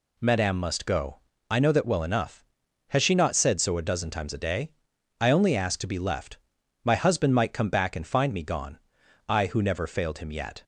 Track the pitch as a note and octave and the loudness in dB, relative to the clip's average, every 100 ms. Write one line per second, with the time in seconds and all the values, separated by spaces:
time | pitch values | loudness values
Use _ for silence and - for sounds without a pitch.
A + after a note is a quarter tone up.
0 | _ _ A#2 A2+ G#2 F#2 F2 - - F2 | _ _ 0 2 2 0 -2 -4 0 -2
1 | C#2 - _ _ _ A#2 D3 D3+ A#2 F#2 | -2 -10 _ _ _ 2 4 2 2 -2
2 | D#2+ G#2+ E2 - _ _ _ _ _ C#3 | 0 -2 -4 -10 _ _ _ _ _ 0
3 | - F#3 D#3+ - C#3 F#2 - E2+ E2 F2 | 2 4 2 2 2 2 0 -2 -2 -4
4 | E2+ E2 D2+ D#2 D#2+ F#2 D#3 _ _ _ | -4 -6 -8 -6 -4 -4 -6 _ _ _
5 | _ _ A#2 D#3 G3+ A#2 F#2 - F#2 F#2 | _ _ 4 4 4 2 -2 -4 -6 -4
6 | F#2 C#2+ - - _ _ _ _ A#2+ A2 | -2 -4 -8 -20 _ _ _ _ 0 2
7 | F3+ F3 C#3+ B2+ A2+ - G#2+ G2+ F#2 - | 2 2 2 2 2 0 0 0 -2 -4
8 | D#2+ C3 C#3 F#2+ D2+ D#2+ C#2 - _ _ | -2 0 0 -4 -4 -6 -6 -16 _ _
9 | _ _ - G#2+ G2 A2+ G2 F2 E2 - | _ _ -2 0 2 2 0 0 -4 -2
10 | E2 D#2 D#2+ D2+ C2+ - | -4 -4 -8 -8 -8 -10